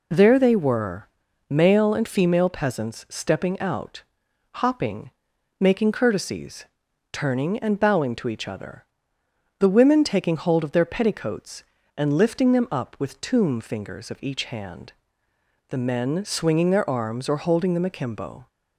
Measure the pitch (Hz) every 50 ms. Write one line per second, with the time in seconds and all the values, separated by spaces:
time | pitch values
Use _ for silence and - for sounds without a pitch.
0 | _ _ 170 156 196 220 254 269 262 247 233 208 151 135 120 113 107 98 87 101
1 | 104 _ _ _ _ _ _ _ _ _ 143 151 165 185 202 214 214 214 214 214
2 | 226 - - 208 180 175 175 175 180 180 - - 147 135 - - 107 113 110 -
3 | - _ - - - - 156 156 - 180 190 - - 185 143 101 - - - -
4 | _ _ _ _ _ _ _ _ _ _ _ - - 247 254 _ 143 110 98 107
5 | 123 127 _ _ _ _ _ _ _ _ _ _ 190 185 190 - 220 214 208 -
6 | 254 240 214 185 - - 107 82 71 - - - - _ _ _ _ _ _ _
7 | _ _ - - 147 143 123 127 139 165 202 - - 214 208 196 214 208 208 175
8 | 143 127 117 - - 123 110 - - - 98 90 - - - - _ _ _ _
9 | _ _ _ _ _ _ _ _ _ _ _ _ 196 196 185 226 254 277 302 302
10 | 294 - - 190 - 180 165 143 - 175 165 165 156 143 - 175 170 170 - -
11 | 226 220 165 - - 110 92 - _ - - - _ _ _ _ _ _ _ -
12 | 147 147 143 156 202 240 - - 269 247 254 247 240 - 151 131 113 _ - _
13 | 143 135 - _ - - 254 247 208 156 127 113 - - 123 107 101 92 92 90
14 | - - - _ - 135 135 - - - 127 107 101 92 85 - - - _ _
15 | _ _ _ _ _ _ _ _ _ _ _ _ _ _ 147 131 123 127 123 120
16 | 123 131 151 180 208 - - - 160 165 156 160 170 180 190 202 - - 131 123
17 | 110 110 113 123 131 - 147 147 - 175 170 170 185 185 175 170 180 185 - -
18 | 139 120 110 98 95 69 55 - 127 _ _ _ _ _ _